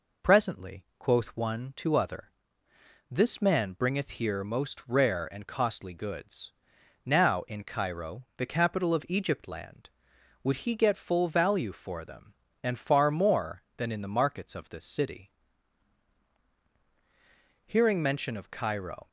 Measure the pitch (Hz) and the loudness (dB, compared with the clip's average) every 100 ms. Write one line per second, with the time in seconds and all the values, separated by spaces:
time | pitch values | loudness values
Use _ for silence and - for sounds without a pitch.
0 | _ _ - 208 190 95 92 90 _ _ | _ _ 6 6 6 -4 -10 -12 _ _
1 | - 120 113 - 113 113 131 - 160 147 | 2 2 2 -4 -4 -4 -8 -4 2 2
2 | 95 87 _ _ _ _ _ _ - _ | 2 -6 _ _ _ _ _ _ -20 _
3 | _ 127 240 - 202 147 98 90 127 139 | _ 2 2 4 2 2 0 0 0 0
4 | 139 - 113 98 98 120 143 - - 127 | -6 -4 -2 -2 -2 -4 -4 -8 -2 2
5 | 127 90 82 104 101 - 120 - 92 87 | 2 0 -6 -10 -10 -2 -2 -2 -10 -8
6 | 101 80 - - - _ _ _ _ _ | -6 -6 -10 -16 -16 _ _ _ _ _
7 | 127 151 170 92 - 104 101 - 95 85 | 0 2 4 2 -4 -10 -8 -4 -4 -4
8 | 80 110 - - 127 160 175 185 175 165 | -8 -10 -14 -8 -4 0 0 2 0 0
9 | - 185 190 139 - 82 87 - - _ | 0 -2 0 -4 -4 -12 -12 -20 -20 _
10 | _ _ _ _ 135 135 233 226 214 196 | _ _ _ _ -2 -2 -2 2 2 2
11 | - 175 175 170 180 202 110 - - 85 | 0 0 2 2 2 0 -2 -8 -8 -8
12 | - 62 101 _ _ _ 123 120 - 143 | -10 -16 -20 _ _ _ -6 -6 2 4
13 | 147 156 202 139 82 87 _ - 117 107 | 4 4 4 2 0 -10 _ -6 -4 -4
14 | 101 110 139 - - 90 - 82 - - | -2 0 0 -2 -10 -10 -10 -10 -6 -2
15 | 143 - 95 _ _ _ _ _ _ _ | -2 -4 -18 _ _ _ _ _ _ _
16 | _ _ _ _ _ _ _ _ _ _ | _ _ _ _ _ _ _ _ _ _
17 | _ _ _ _ _ _ _ 214 233 190 | _ _ _ _ _ _ _ 2 4 4
18 | 143 139 - 110 - - 110 104 90 - | 0 -2 -4 -6 -10 -4 -2 -2 -6 -10
19 | - | -12